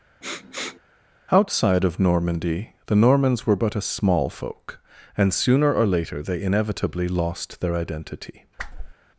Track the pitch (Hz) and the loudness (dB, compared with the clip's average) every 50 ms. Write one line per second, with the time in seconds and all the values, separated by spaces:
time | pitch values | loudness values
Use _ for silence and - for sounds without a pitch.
0 | _ _ _ _ - - - - - - - - - - - - _ _ _ _ | _ _ _ _ -12 -12 -12 -12 -14 -16 -12 -10 -10 -10 -12 -16 _ _ _ _
1 | _ _ _ _ _ - - 185 208 - - - - 101 92 92 87 90 82 - | _ _ _ _ _ 4 4 4 4 2 -2 0 2 4 4 4 2 2 2 2
2 | 95 90 87 85 85 87 85 82 85 85 80 87 - - _ _ _ - 107 104 | 2 4 4 2 2 0 -2 -2 -2 -2 -2 -4 -6 -10 _ _ _ 2 4 6
3 | 113 123 139 139 139 131 127 113 - 113 104 95 117 104 - 107 - - - - | 6 6 4 4 2 0 0 0 2 0 2 2 2 -2 -2 -4 -6 -6 -6 0
4 | 104 98 90 80 69 - - - - 62 - _ _ - - - _ _ - - | 2 2 2 2 0 -2 -4 -8 -10 -10 -10 _ _ -18 -18 -18 _ _ -20 -20
5 | - - _ - 98 98 92 - - 127 127 139 151 147 - 87 113 101 92 85 | -20 -10 _ 0 0 0 0 0 2 2 4 4 4 2 2 2 2 2 2 0
6 | 82 - - 76 73 98 90 80 95 95 98 104 107 110 101 - - 82 76 87 | -2 -4 -8 -8 -4 -4 -4 -2 0 0 0 0 0 -2 -2 -2 -4 -4 -2 -2
7 | 90 90 90 87 85 85 85 - - _ - - - 87 85 85 85 80 80 78 | -2 0 0 0 -2 -2 -4 -6 -10 _ -8 -6 -4 -2 -2 -2 -4 -4 -6 -8
8 | 80 - 78 - - - - - _ _ _ - - - - - - - - _ | -8 -10 -12 -12 -12 -16 -16 -18 _ _ _ -14 -12 -12 -8 -10 -10 -10 -10 _
9 | _ _ _ | _ _ _